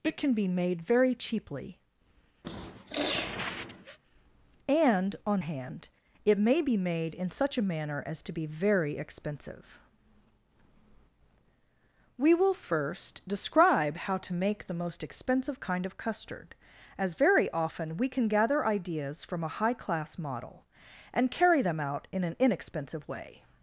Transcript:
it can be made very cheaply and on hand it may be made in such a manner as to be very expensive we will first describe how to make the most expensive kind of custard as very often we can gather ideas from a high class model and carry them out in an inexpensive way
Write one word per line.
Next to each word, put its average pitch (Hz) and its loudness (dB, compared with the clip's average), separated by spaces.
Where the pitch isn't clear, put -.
it 311 -2
can 285 2
be 208 2
made 180 0
very 247 4
cheaply - -6
and 226 4
on 208 2
hand 143 -6
it 208 4
may 240 4
be 254 2
made 165 -2
in 180 -4
such - 0
a 220 0
manner 151 -4
as 160 -6
to - -8
be 160 -4
very 156 0
expensive - -10
we 311 6
will 381 4
first - -4
describe 196 4
how 190 -2
to 185 -6
make 202 -2
the 175 -6
most 175 -6
expensive 254 -2
kind 180 -2
of 190 -8
custard - -8
as 190 -2
very 311 6
often 160 -4
we 240 0
can 240 0
gather 214 4
ideas 165 -2
from 170 -4
a 156 -4
high 226 0
class 165 -4
model 139 -8
and 247 2
carry 349 4
them 170 0
out 143 -4
in 185 0
an 165 -4
inexpensive 160 0
way - -10